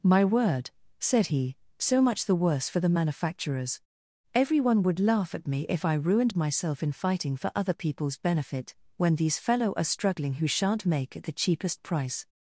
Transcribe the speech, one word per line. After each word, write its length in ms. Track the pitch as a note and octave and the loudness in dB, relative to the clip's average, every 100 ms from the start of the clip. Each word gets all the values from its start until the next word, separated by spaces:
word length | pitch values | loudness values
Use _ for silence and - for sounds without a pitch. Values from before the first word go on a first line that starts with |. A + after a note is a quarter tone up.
"My 220 | F#3 F#3 | 6 4
word," 460 | G3 A#3 A3+ C3 - _ - _ | 4 2 2 0 -4 _ -20 _
said 280 | - A#3+ | 0 0
he, 320 | G3+ C#3+ C3 - - _ | 2 0 -2 -6 -20 _
"so 240 | - C4 | 0 2
much 240 | C4 G#3+ | 2 0
the 100 | - | 0
worse 340 | F3+ F3 C#3 - | 2 2 0 -2
for 100 | F3+ | 0
the 100 | F3 | 2
manufacturers! 920 | E3+ D#3+ - D#3+ - D3+ C3+ B2+ - _ _ _ _ _ | 2 0 -2 -4 -4 -4 -4 -4 -8 _ _ _ _ _
Everyone 500 | A#3+ C4+ D#4 B3 A3 | 0 2 2 4 4
would 180 | F#3 F3 | 2 2
laugh 340 | G3+ A3+ F3+ | 2 2 -2
at 120 | E3+ D3 | -6 -4
me 180 | C#3 D#3+ | -4 -2
if 160 | D#3 | -2
I 100 | E3+ | 0
ruined 420 | D3+ D#3 G#3+ B3 F#3 | 0 2 2 2 0
myself 460 | D3+ - E3+ D3 | -2 -2 -4 -2
in 100 | D3+ | -2
fighting 420 | - F#3+ F#3 C#3+ | -2 -2 -2 -2
for 160 | C3+ - | -4 -4
other 180 | G3+ G3 | -2 -2
people's 440 | E3 D#3+ - D3 - | -2 -4 -2 -4 -2
benefit, 580 | F3 E3 C3+ C3 - - - - | -2 -2 -2 -6 -8 -20 -20 -2
when 200 | F3 D#3+ | 0 2
these 220 | D#3+ - | 0 0
fellow 340 | - B3 A3 | 0 0 0
are 80 | - | -2
struggling 520 | E3+ - G3+ F3+ C#3+ | -4 -2 -2 -2 -4
who 120 | C3+ D#3 | -2 -2
shan't 380 | - G3 G#3+ | 0 0 0
make 320 | F3+ D3+ C3 - | 0 0 -2 -8
at 80 | |
the 80 | - | -10
cheapest 500 | - - E3 F3+ - | -4 -2 0 -2 -8
price! 420 | - D#3+ C3 - - _ | -4 -4 -2 -8 -12 _